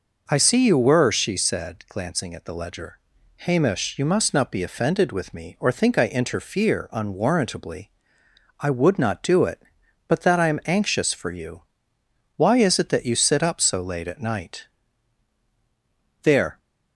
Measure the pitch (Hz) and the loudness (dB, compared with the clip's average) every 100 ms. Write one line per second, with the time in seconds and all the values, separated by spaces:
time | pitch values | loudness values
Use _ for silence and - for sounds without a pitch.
0 | _ _ - 143 - 247 254 147 120 165 | _ _ -2 2 2 4 4 4 6 6
1 | 131 - - 92 - 90 82 85 - 104 | 4 0 -4 -2 -4 -4 -8 -14 -14 -10
2 | 90 - 92 85 - 85 85 - 82 - | -8 -8 -10 -12 -10 -8 -8 -10 -16 -18
3 | _ _ _ _ - 175 139 90 - - | _ _ _ _ -2 2 2 0 -6 -4
4 | 143 190 - 151 123 101 87 - 123 190 | -2 0 2 0 0 -4 -6 -2 -2 0
5 | 160 98 - 85 82 - 139 - 233 233 | 0 -2 -8 -12 -14 -2 -2 2 2 2
6 | 120 123 123 101 - 185 214 98 - 117 | 0 0 -2 -4 -4 -2 0 0 -4 -6
7 | 104 92 117 - - 85 - 82 - _ | -6 -2 0 0 -2 -8 -10 -12 -14 _
8 | _ _ _ _ _ _ 147 123 156 196 | _ _ _ _ _ _ -4 4 2 4
9 | 117 92 - 180 104 - _ _ _ _ | -2 -2 0 2 2 -2 _ _ _ _
10 | _ 165 180 175 165 151 - 190 208 - | _ 0 2 2 0 -2 0 0 0 -2
11 | - - 87 87 82 85 _ _ _ _ | -4 -6 -8 -8 -12 -14 _ _ _ _
12 | _ _ _ - 165 254 196 - 160 135 | _ _ _ 0 2 4 4 2 0 -2
13 | 120 117 - 147 165 - - 92 92 87 | 0 0 0 2 0 0 -2 -2 -4 -6
14 | 85 - 113 110 85 - - _ _ _ | -8 -6 -6 -6 -8 -18 -20 _ _ _
15 | _ _ _ _ _ _ _ _ _ _ | _ _ _ _ _ _ _ _ _ _
16 | _ _ 160 135 82 - _ _ _ | _ _ 4 4 2 -6 _ _ _